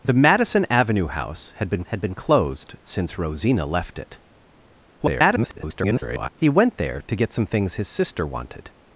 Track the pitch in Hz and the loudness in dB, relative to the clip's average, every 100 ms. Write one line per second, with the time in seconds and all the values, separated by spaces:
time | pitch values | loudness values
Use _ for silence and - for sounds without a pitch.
0 | - 123 147 208 233 208 185 120 113 104 | 2 6 6 6 4 2 2 2 4 2
1 | 80 80 58 78 - - 95 90 87 104 | 0 -4 -8 -10 -14 -8 -4 -4 -4 -4
2 | 95 92 - 147 73 67 - - - - | -4 -6 2 4 4 -4 -12 -16 -6 -4
3 | 90 - 80 76 110 120 71 87 - - | -4 -4 -4 0 2 2 2 -2 -4 -12
4 | - - _ _ _ _ _ _ _ _ | -14 -18 _ _ _ _ _ _ _ _
5 | 151 131 165 226 - - 78 - 98 123 | -2 2 2 2 -2 -6 -10 -2 0 0
6 | - 60 - _ 156 147 240 - 69 65 | -2 -6 -8 _ 2 4 2 0 -4 -4
7 | - 101 110 - 104 107 95 - 101 - | -6 -2 0 0 0 0 0 -2 -4 -2
8 | 180 - 76 62 60 - - _ _ | -2 -2 -4 -6 -10 -16 -20 _ _